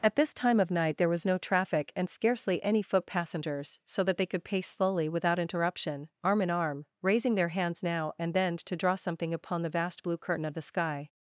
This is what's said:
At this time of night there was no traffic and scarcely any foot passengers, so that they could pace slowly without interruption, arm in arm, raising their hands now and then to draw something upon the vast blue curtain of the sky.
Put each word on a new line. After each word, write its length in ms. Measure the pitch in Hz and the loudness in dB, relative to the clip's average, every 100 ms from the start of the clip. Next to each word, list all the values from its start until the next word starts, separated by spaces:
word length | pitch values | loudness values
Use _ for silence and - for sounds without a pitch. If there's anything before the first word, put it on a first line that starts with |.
At 120 | 214 | 2
this 180 | - 302 | 4 0
time 260 | - 240 226 | 2 2 4
of 120 | 175 | 4
night 260 | 175 160 156 | 2 0 2
there 140 | 170 | 2
was 160 | 170 196 | 2 0
no 100 | 185 | 0
traffic 560 | - 185 190 156 147 | 2 0 2 -2 -2
and 140 | - 185 | -4 -4
scarcely 520 | - 226 240 - 180 | 0 0 0 0 0
any 180 | 196 220 | 2 0
foot 240 | 196 190 | 2 -2
passengers, 760 | - 185 170 165 151 143 147 - | 0 -4 -4 -6 -4 -6 -8 -14
so 180 | - - | -6 0
that 140 | 185 185 | 0 0
they 80 | |
could 180 | 185 175 | 0 -2
pace 240 | - 196 - | -2 -4 -4
slowly 400 | - 190 185 156 | 0 0 2 0
without 300 | 165 175 175 | 0 2 2
interruption, 720 | 170 175 170 - 170 143 151 _ | 0 0 -2 -2 -6 -6 -10 _
arm 180 | 180 208 | 0 2
in 80 | 180 | 2
arm, 380 | 175 160 143 147 _ | 0 0 -4 -10 _
raising 320 | 185 226 247 | 2 2 4
their 140 | 208 170 | 2 2
hands 340 | 175 175 170 | 2 -2 0
now 300 | 175 170 156 - | -2 0 -2 -2
and 160 | 170 | 0
then 240 | 175 185 170 | 2 0 -2
to 180 | - | -4
draw 200 | 175 185 | 0 0
something 360 | 190 - 165 165 | 0 -4 -4 -4
upon 300 | 165 - 175 | -4 -4 -4
the 160 | 165 165 | -2 -2
vast 260 | 175 - | -4 -4
blue 160 | 180 170 | -4 -4
curtain 280 | - 170 | -2 -2
of 80 | 156 | -2
the 80 | 151 | -6
sky. 500 | - - 165 143 147 _ _ | -6 -2 -2 -4 -8 _ _